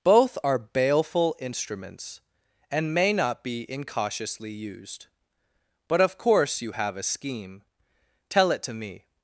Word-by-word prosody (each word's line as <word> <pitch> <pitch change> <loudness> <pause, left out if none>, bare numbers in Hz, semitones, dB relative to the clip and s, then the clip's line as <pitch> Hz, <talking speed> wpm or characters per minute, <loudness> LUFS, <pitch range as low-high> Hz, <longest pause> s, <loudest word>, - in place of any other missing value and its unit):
Both 230 +8 +7
are 135 -2 +3
baleful 150 - +1
instruments, 105 -6 -8 0.5
and 155 +2 -1
may 185 +4 +5
not 180 - -1
be 120 -2 -6
incautiously 110 -5 -5
used.... 105 -2 -11 0.8
But 170 +2 +2
of 190 0 +4
course 215 - +3
you 110 -2 -6
have 100 -2 -3
a 95 - -8
scheme. 100 -8 -5 0.7
Tell 190 -2 +5
it - - -2
to 125 - -6
me." 105 -5 -11
130 Hz, 135 wpm, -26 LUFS, 110-170 Hz, 0.8 s, Both